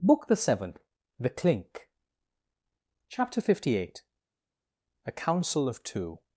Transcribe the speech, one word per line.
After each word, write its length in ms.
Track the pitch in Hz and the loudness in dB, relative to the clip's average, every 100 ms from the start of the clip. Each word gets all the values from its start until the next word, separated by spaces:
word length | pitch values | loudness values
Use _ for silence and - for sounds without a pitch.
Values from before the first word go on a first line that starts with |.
BOOK 220 | 185 294 | 6 4
THE 100 | - | 4
SEVENTH 440 | 214 - 104 92 - _ _ _ _ | 0 2 0 -2 -12 _ _ _ _
THE 100 | 120 | -4
CLINK. 580 | - 180 113 - - - _ _ _ _ _ _ _ _ _ _ _ _ | 0 0 0 -4 -20 -20 _ _ _ _ _ _ _ _ _ _ _ _
CHAPTER 320 | - 247 240 | -4 -2 0
fifty 300 | - 196 - | 2 2 2
eight. 360 | 104 87 - _ _ _ _ _ _ _ _ _ _ | 0 -2 -10 _ _ _ _ _ _ _ _ _ _
A 60 | - | -12
COUNCIL 580 | - - 175 175 156 131 | -6 -2 -2 -2 -2 -2
OF 140 | 110 | -6
TWO. 380 | - 104 87 82 _ | -8 -6 -6 -10 _